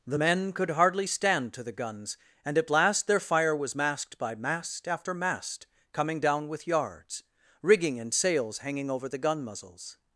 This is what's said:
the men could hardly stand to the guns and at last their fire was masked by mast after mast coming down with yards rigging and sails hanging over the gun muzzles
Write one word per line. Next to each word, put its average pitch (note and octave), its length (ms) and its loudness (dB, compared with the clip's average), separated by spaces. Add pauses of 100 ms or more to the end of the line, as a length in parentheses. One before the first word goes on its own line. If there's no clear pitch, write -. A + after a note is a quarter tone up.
the C3+ 120 -2
men F3+ 360 2
could F3+ 180 -2
hardly F#3 360 4
stand E3+ 480 0
to B2 100 -12
the A#2 80 -8
guns G#2+ 460 -8 (280)
and D3 100 -2
at D#3+ 140 2
last E3+ 380 4
their G3+ 120 4
fire D#3+ 360 2
was C#3 200 -4
masked C#3+ 440 -4
by A2+ 160 -4
mast D3 520 -6
after F3+ 280 -4
mast F3 520 -4 (260)
coming D#3 280 -2
down D3 280 2
with D3+ 180 -8
yards C3+ 560 -2 (400)
rigging E3 360 6
and A2+ 140 -6
sails C3+ 460 2
hanging C#3 320 -4
over C3 180 -2
the C#3 80 -4
gun D#3 260 0
muzzles G2 540 -12 (180)